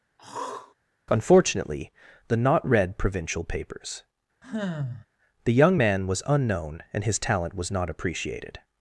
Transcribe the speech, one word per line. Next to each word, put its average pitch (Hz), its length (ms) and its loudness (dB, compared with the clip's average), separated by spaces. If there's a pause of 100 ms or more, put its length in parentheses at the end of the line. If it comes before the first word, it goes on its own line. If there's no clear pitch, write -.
(1120)
Unfortunately 110 800 2 (360)
the 117 80 2
not 135 320 2
read 98 300 2
provincial 87 460 -2
papers. - 600 -10 (1400)
The 120 80 2
young 160 260 6
man 98 300 2
was 92 200 -2
unknown 95 560 0 (120)
and 101 100 -2
his 107 140 0
talent 87 360 -2
was 90 160 -6
not 90 200 -2
appreciated. - 680 -6 (200)